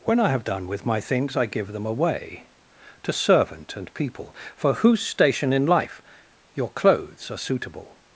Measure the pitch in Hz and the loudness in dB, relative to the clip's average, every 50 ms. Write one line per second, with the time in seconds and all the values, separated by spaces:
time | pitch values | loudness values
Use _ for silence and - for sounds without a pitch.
0 | - 220 226 240 226 143 131 120 - 113 98 95 92 90 101 101 - 120 110 110 | 0 2 2 2 2 2 2 0 0 -2 -4 -4 -4 -6 -6 -4 -2 -2 -2 -2
1 | 95 - 135 123 139 135 - 139 123 104 - 117 101 95 104 104 104 110 113 123 | 0 -2 -2 0 0 -2 0 -2 -2 -2 -2 -6 -6 -4 -6 -6 -4 -4 -2 0
2 | 160 170 113 - - - - - - _ _ _ _ _ _ _ - - - _ | 0 0 0 -4 -8 -10 -16 -18 -20 _ _ _ _ _ _ _ -20 -20 -20 _
3 | - - - - - - 190 147 104 - 87 80 76 - - 104 92 - _ - | -8 -6 -4 -2 4 4 4 4 4 0 -4 -16 -14 -12 -12 -12 -12 -12 _ -6
4 | 151 127 - - - - - - - - - - - 143 127 - - 233 233 - | -6 -6 -6 -10 -14 -14 -14 -18 -18 -18 -10 0 0 0 2 6 6 4 4 4
5 | - - - - 170 143 127 - 147 131 131 135 139 156 175 156 - - - - | 0 -8 2 4 4 4 4 2 0 2 2 2 4 4 4 2 2 -2 -12 -20
6 | _ - - - _ _ _ _ _ _ _ 143 123 - _ - - 196 156 87 | _ -20 -20 -20 _ _ _ _ _ _ _ -6 -6 -6 _ 4 4 4 4 4
7 | - - - - - - 107 - - - 135 123 - 92 80 - - - - _ | 0 -10 -14 -16 -12 -12 -10 -10 -4 -4 -4 -4 -4 -10 -12 -16 -18 -18 -20 _
8 | _ _ _ | _ _ _